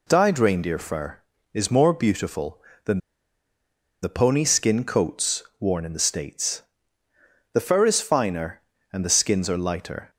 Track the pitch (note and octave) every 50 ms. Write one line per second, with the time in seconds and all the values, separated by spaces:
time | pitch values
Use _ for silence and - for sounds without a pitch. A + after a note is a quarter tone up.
0 | _ _ D#3+ F3 G3+ G#3 F3+ C3+ A2+ G#2 F#2+ F2+ D#2+ E2+ E2 D#2 - - - D#2
1 | D2 C#2+ - _ _ _ _ _ _ _ - A2 G#2 - B2 C3 D3 E3+ E3 -
2 | B2 G#2+ F#2+ - G2 F2 - - D2 D#2 - _ _ - - _ _ - G#2 F#2
3 | _ _ _ _ _ _ _ _ _ _ _ _ _ _ _ _ _ _ _ _
4 | - F2 - - B2 B2 C3+ D3 D#3 C#3+ - - - A2+ G#2+ A#2 B2+ - - A2+
5 | F2+ D#2 - - - - - - - - _ _ G#2+ G2 F#2 E2+ E2 E2 E2 D#2
6 | - - - F2+ D2 C#2+ _ - - - - - _ _ _ _ _ _ _ _
7 | _ _ _ _ _ _ _ _ _ _ _ A#2 - - F3+ G3 G#3+ A#3 G3+ -
8 | - - D#3 C#3 A#2 G2 F2 E2+ E2 E2 - _ _ _ _ _ _ _ - F#2+
9 | F2 F2 - - - - G#2 F#2+ F2+ F2+ F2 F2+ F2+ F2+ F2 E2+ - - D#2 -
10 | - - _